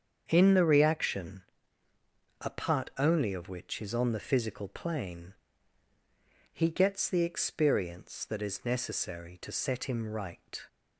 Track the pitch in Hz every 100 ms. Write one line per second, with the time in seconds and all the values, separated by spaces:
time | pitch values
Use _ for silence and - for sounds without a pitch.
0 | _ _ - 170 190 190 170 147 151 160
1 | - 98 85 92 _ _ _ _ _ _
2 | _ _ _ _ - - - 143 - -
3 | 147 170 113 92 90 90 - - 104 117
4 | 123 107 - 131 110 - 101 - 170 160
5 | 95 87 87 - _ _ _ _ _ _
6 | _ _ _ _ _ - 165 160 190 196
7 | - 175 170 - - - 151 117 87 87
8 | - - - 107 104 - 120 123 - -
9 | - 85 85 90 - - - 127 - 117
10 | 110 107 95 82 _ - - _ _